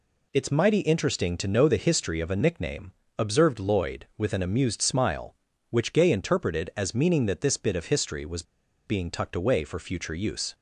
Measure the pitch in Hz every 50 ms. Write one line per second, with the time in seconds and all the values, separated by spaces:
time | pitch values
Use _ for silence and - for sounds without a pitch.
0 | _ _ _ _ _ _ - 139 - - 143 147 180 214 214 196 - 151 160 160
1 | - - - - 101 87 87 - - 101 98 113 139 156 120 95 - 165 165 -
2 | - - 82 82 80 82 95 98 127 165 170 _ 87 69 71 73 85 92 _ _
3 | _ _ _ - 113 101 104 139 165 160 117 107 95 101 107 98 85 69 65 -
4 | - _ _ - 107 104 - 98 92 90 98 127 139 117 98 - - - - 135
5 | 127 101 76 64 60 - _ _ _ _ _ _ _ _ - 117 - - - 147
6 | 175 180 131 98 - - 175 190 - 104 80 80 85 - _ 107 101 90 - 117
7 | 147 180 175 151 120 101 90 - - 139 - - - 117 87 87 - - 147 139
8 | - - 80 71 71 76 85 87 - _ _ _ _ _ _ _ _ - 110 98
9 | 87 85 - - 98 - - 90 87 123 131 90 76 - - 82 - - 92 82
10 | - - 80 85 104 98 58 - - - - _